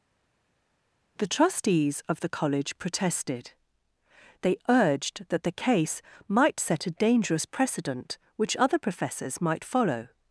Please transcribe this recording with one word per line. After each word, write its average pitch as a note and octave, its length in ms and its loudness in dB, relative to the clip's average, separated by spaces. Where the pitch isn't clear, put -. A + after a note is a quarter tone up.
The G#3 80 0
trustees F3+ 800 2
of - 140 -2
the F3 80 -4
college C#3+ 480 -2
protested; E3 760 -4
they F#3 160 0
urged F#3 600 2
that E3+ 160 -2
the F3 60 0
case F3+ 520 0
might A#3 300 2
set - 260 -2
a F3+ 60 -2
dangerous G#3+ 560 2
precedent - 720 -4
which - 200 -2
other C4+ 200 2
professors - 640 -4
might D#3+ 240 -2
follow. C3+ 440 -2